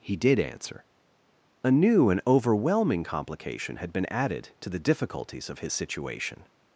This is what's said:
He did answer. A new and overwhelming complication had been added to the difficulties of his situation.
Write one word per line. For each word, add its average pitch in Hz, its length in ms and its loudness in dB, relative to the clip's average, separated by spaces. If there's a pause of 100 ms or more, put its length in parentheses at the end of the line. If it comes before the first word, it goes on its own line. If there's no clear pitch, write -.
He 98 140 -4
did 120 240 4
answer. - 460 -8 (760)
A 131 60 4
new 156 400 6
and 95 160 4
overwhelming 123 760 2
complication 69 720 -8
had 87 160 -10
been 95 140 -2
added 104 440 -4 (120)
to - 80 -10
the 87 100 -4
difficulties 76 720 -4
of 71 80 -12
his 78 160 -8
situation. - 720 -8 (340)